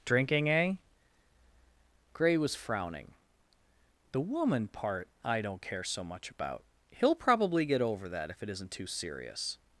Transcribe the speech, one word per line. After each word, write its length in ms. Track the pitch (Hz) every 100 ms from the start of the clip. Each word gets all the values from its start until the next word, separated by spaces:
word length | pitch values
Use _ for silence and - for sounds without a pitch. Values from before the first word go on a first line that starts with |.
"Drinking, 440 | - 123 135 147 151
eh?" 240 | 156 180 190 _ _ _ _ _ _ _ _ _ _ _ _ _
Gray 240 | - 165 165
was 180 | 147
frowning. 580 | - - 107 87 78 50 - _ _ _ _ _ _ _ _ _
"The 80 | 135
woman 480 | 170 311 294 131 104
part 420 | - 107 92 92 _
I 180 | - 113
don't 200 | 101 95
care 220 | - 95
so 200 | 90 -
much 260 | 87 87 -
about 340 | - 69 62 _ _ _ -
he'll 140 | 262
probably 500 | 330 - 233 196 170
get 160 | 147 135
over 260 | 117 101 95
that 200 | 87 78
if 140 | 87
it 60 | 101
isn't 200 | 95 95
too 160 | -
serious. 720 | 92 - 87 67 60 - - - _ _